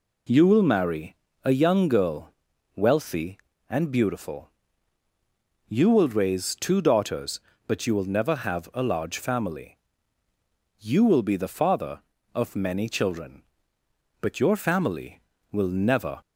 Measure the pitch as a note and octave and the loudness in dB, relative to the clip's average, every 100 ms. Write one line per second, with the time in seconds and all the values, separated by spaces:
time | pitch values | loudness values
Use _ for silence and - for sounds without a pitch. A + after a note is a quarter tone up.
0 | _ _ - B2+ F3+ G#3+ F3 G2+ F2+ D#2+ | _ _ 2 4 6 6 4 2 0 -4
1 | D#2+ _ _ _ C3+ C3+ D#3+ F#3+ F3+ A2+ | -10 _ _ _ -2 2 2 2 2 2
2 | F2 D2+ F2 _ _ _ _ - G#2+ D3+ | 2 -4 -14 _ _ _ _ 0 2 2
3 | - E2+ E2+ G2+ _ _ _ B2 E3 B2+ | -2 -6 -6 -12 _ _ _ -4 -2 0
4 | G2+ E2+ - D2 - _ _ _ _ _ | 0 0 -10 -12 -14 _ _ _ _ _
5 | _ _ _ _ _ _ _ A2 G3 A3+ | _ _ _ _ _ _ _ 2 4 4
6 | D#3 G#2+ F#2+ F#2 - - - G3 D3+ A2 | 4 2 0 0 -4 -8 -2 0 2 2
7 | G2 D2 C#2 - _ _ - A2+ - G#2 | 0 -8 -8 -14 _ _ -6 -4 0 -2
8 | F#2+ G2 A#2 D3 A2+ F2 E2+ A#2+ B2+ E2+ | 0 -2 -2 -4 -4 -6 -6 -6 -2 -4
9 | E2 - - B2 G2 D2 B1+ _ _ _ | -4 -8 -6 -4 -4 -8 -16 _ _ _
10 | _ _ _ _ _ _ _ _ G#2+ D#3+ | _ _ _ _ _ _ _ _ -2 2
11 | A#3+ D3+ G#2 G2 F#2 - E3 F3+ D2 D2 | 4 4 2 -2 -4 -2 0 0 -4 -12
12 | _ _ _ A#2 A#2+ G#2 F#2+ F#2 A2+ - | _ _ _ -6 -4 -4 -4 -4 -6 -2
13 | G2+ E2 C#2+ C2 _ _ _ _ _ _ | -2 -4 -12 -18 _ _ _ _ _ _
14 | _ _ G#2 - C#3 G#3 - F3+ C#3+ D#2 | _ _ -6 0 0 0 -2 -2 -2 -6
15 | B1+ - _ _ _ G#2 F#2 F#2+ G#2 B2+ | -12 -20 _ _ _ -4 -2 0 0 0
16 | D#2 C#2 _ | -2 -10 _